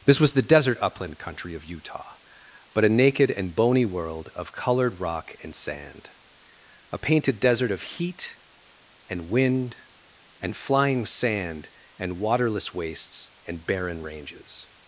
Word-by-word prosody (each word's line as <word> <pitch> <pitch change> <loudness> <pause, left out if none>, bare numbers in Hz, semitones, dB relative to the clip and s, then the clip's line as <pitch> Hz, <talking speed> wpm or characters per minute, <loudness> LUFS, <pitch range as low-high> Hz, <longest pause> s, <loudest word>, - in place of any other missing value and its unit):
This 140 0 +8
was 150 -2 +6
the 135 - +5
desert 135 -5 +6
upland - - -3
country 85 - -10
of 80 -1 -11
Utah, 80 -1 -12 0.6
but 110 0 +4
a - - +7
naked 135 +4 +6
and 95 -4 -5
bony 125 +2 +5
world 80 -5 -6
of - - -9
colored 125 -5 0
rock 85 -3 -5
and - - -9
sand 75 -2 -5 0.8
a - - -5
painted 145 -7 +2
desert 125 0 +3
of 95 - -4
heat 175 0 -6 0.7
and 85 -2 -7
wind 130 +1 +1 0.6
and - - -5
flying 135 -3 +2
sand 95 -11 0 0.3
and 90 -1 -6
waterless 115 0 0
wastes 80 -1 -3
and 85 -1 -9
barren 90 -3 -3
ranges. 75 -2 -11
110 Hz, 140 wpm, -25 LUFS, 85-130 Hz, 0.8 s, This